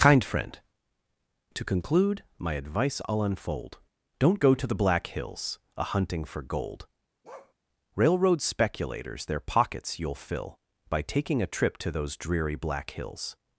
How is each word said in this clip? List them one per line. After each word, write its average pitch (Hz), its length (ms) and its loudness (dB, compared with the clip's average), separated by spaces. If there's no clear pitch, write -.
Kind 143 220 8
friend, - 360 -4
to - 100 -8
conclude, 185 600 2
my 85 140 -2
advice 76 540 -2
I'll 107 140 0
unfold, 85 560 -2
Don't 180 240 4
go 135 160 6
to 123 100 -2
the 110 80 -4
Black 92 360 2
Hills - 500 -8
a - 60 -4
hunting 90 400 -2
for - 180 -8
gold; 62 460 -6
Railroad 180 460 4
speculators 62 840 -4
their 76 120 -2
pockets - 600 -2
you'll 73 160 -4
fill 53 440 -8
By 76 140 0
taking 143 400 -2
a 90 60 -2
trip - 300 0
to 87 120 -4
those 73 260 -4
dreary 80 380 -2
Black 71 360 -6
Hills. - 440 -10